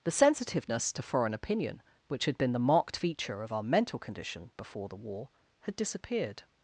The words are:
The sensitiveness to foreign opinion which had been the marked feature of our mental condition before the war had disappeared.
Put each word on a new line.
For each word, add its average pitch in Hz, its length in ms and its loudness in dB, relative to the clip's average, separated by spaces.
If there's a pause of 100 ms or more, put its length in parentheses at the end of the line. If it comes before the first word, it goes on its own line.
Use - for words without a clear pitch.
The - 80 0
sensitiveness 233 800 4
to - 80 -6
foreign 117 320 2
opinion 127 480 -2 (260)
which 131 180 -4
had 147 120 0
been 127 140 4
the 120 80 2
marked 143 380 4
feature 147 460 -2
of 110 100 -8
our 110 100 -2
mental 143 380 0
condition 87 580 -10
before 101 320 -8
the 92 60 -8
war 107 340 -8 (320)
had - 140 -6
disappeared. 202 680 -4 (200)